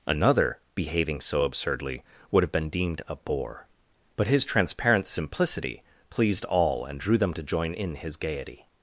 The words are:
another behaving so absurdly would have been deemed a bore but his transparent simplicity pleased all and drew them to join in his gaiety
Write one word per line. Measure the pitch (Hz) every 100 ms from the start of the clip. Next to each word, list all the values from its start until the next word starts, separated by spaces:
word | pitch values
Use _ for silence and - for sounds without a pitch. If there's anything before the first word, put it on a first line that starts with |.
| -
another | 76 104 120 67 - _
behaving | - 78 82 80 73
so | - 71
absurdly | 71 - - 67 69 65 _ - -
would | 98
have | 87
been | 82 80
deemed | 87 90 82 -
a |
bore | 80 - 69 60 - - _ _ _ _
but | - 104
his | 139
transparent | - 113 87 - 120 110
simplicity | - - 76 - 180 - 65 55 _ _ _
pleased | - 110 95
all | - 90 82 62
and | 65 71
drew | 98 110
them | 95
to | 85
join | 78 82 82
in | 85 95
his | 73 82
gaiety | 73 80 71 65 60 _ _